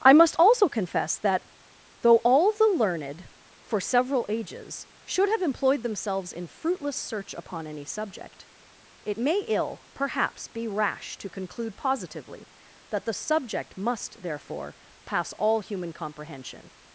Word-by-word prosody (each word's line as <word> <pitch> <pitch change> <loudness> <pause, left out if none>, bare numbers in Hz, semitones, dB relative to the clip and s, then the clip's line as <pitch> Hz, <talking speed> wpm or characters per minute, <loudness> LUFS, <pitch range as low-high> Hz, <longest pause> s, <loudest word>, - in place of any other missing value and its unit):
I 265 - +12
must 325 +2 +9
also 410 +4 +8
confess 205 - -1
that, 190 -3 +1 0.6
though 235 -1 +9
all 280 - +5
the 440 0 +5
learned, 175 - -1 0.3
for 215 -3 -2
several 250 +5 +2
ages, 220 +1 -6 0.2
should 390 +2 +2
have 445 0 +1
employed 275 -4 +2
themselves 195 -5 -3
in 175 +1 -8
fruitless 290 - -3
search 210 -3 -5
upon 165 -3 -9
any 150 -1 -9
subject, 210 +6 -9 0.6
it 210 0 -4
may 315 - +1
ill, 440 - -2
perhaps, 275 0 -2
be 230 0 -6
rash 210 0 -2
to 195 - -8
conclude 195 +4 -7
positively 265 -1 -4 0.4
that - - -3
the 225 - -1
subject 300 -6 -2
must, 225 0 -4
therefore, 155 -5 -7 0.3
pass - - -2
all 220 +2 +2
human 180 -5 -6
comprehension. 150 -3 -10
225 Hz, 140 wpm, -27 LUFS, 185-275 Hz, 0.6 s, I